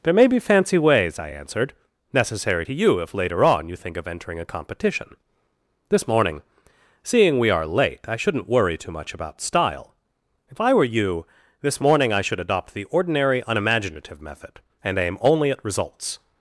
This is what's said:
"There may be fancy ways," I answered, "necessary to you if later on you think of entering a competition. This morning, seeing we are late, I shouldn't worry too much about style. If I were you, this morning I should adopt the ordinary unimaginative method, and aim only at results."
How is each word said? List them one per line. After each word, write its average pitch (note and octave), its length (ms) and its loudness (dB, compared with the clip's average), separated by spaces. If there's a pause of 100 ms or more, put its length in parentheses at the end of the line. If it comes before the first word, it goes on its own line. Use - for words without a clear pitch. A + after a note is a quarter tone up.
"There E3 100 2
may A#3 140 8
be B3 120 2
fancy F#3+ 400 2
ways," B2+ 400 2
I D#2 100 -10
answered, D2 460 -6 (360)
"necessary G#2 540 -2
to - 80 -8
you D3+ 280 2
if E2 140 -8
later F2+ 280 -2
on E2+ 260 2
you F2 60 -10
think E2+ 220 -12
of E2+ 100 -8
entering E2+ 320 -10
a E2+ 60 -8
competition. - 720 -6 (720)
This - 180 0
morning, G#2 360 0 (600)
seeing F3 380 4
we A2 100 4
are D#2+ 160 2
late, F#2 420 -2
I A2+ 60 -4
shouldn't C3 340 -4
worry G2+ 280 2
too - 160 -12
much D#2 200 -10
about D#2+ 280 -12
style. G2+ 560 -2 (540)
If C3+ 100 -16
I B3 120 2
were F#3+ 120 6
you, G2+ 420 -2 (360)
this C#3 180 -4
morning C#3 320 4
I G2+ 80 2
should G2 180 -4
adopt F#2 360 -4
the G2+ 100 -8
ordinary C#3+ 600 0
unimaginative G2+ 760 -2
method, - 400 -16 (220)
and F#2+ 160 -2
aim F2+ 240 -2
only D3 260 2
at - 160 -6
results." - 540 -6 (220)